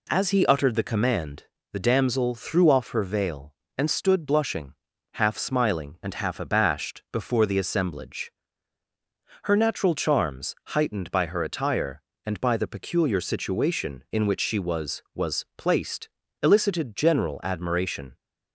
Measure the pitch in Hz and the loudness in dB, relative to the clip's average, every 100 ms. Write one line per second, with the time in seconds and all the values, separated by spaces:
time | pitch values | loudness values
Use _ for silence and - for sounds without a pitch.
0 | - 165 202 196 175 139 135 113 - 107 | -2 -2 2 2 4 4 2 0 0 0
1 | 123 104 76 73 _ _ _ 101 117 131 | 2 0 -4 -10 _ _ _ -2 2 2
2 | 131 127 123 120 - 165 170 131 - 117 | 2 0 -2 -4 0 4 6 6 2 -2
3 | 95 104 95 71 71 _ _ - 151 - | 0 0 0 -2 -12 _ _ -4 -2 0
4 | 190 185 143 151 143 82 69 - _ _ | 2 2 2 0 0 -6 -8 -16 _ _
5 | _ - 107 - - 131 117 85 71 78 | _ 0 0 2 -2 2 2 0 -4 -8
6 | 101 - 101 - 80 107 92 76 - - | -8 -4 -6 -6 0 2 2 0 -6 -12
7 | _ 113 - 120 104 98 92 104 92 73 | _ -8 0 2 4 2 0 -2 -2 -4
8 | 65 - - _ _ _ _ _ _ _ | -10 -10 -12 _ _ _ _ _ _ _
9 | _ _ _ - - 202 226 - 190 156 | _ _ _ -10 0 2 2 2 0 0
10 | - 135 80 65 - - - 151 156 104 | 2 2 2 -4 -12 -14 -4 -2 0 -2
11 | 87 95 85 87 80 - 139 113 71 67 | -2 -2 0 -2 -4 -4 -2 -2 -2 -8
12 | _ _ - 104 127 113 101 101 - 170 | _ _ -8 -2 0 0 -2 -6 -2 0
13 | 151 98 - 107 - 95 151 175 76 65 | 2 0 -2 -4 -2 0 0 -2 -6 -10
14 | _ 110 104 92 - 107 87 82 76 - | _ 0 0 0 -2 -2 -2 -2 -4 -8
15 | _ - 82 73 - - 175 160 80 - | _ -4 -4 -4 -10 -6 0 0 -2 -12
16 | - _ _ _ 151 214 - 175 135 104 | -14 _ _ _ 4 4 4 -2 -6 0
17 | 160 147 85 71 92 90 87 87 92 - | 2 2 0 -2 -4 -4 0 0 0 -6
18 | 69 65 _ _ _ | -12 -16 _ _ _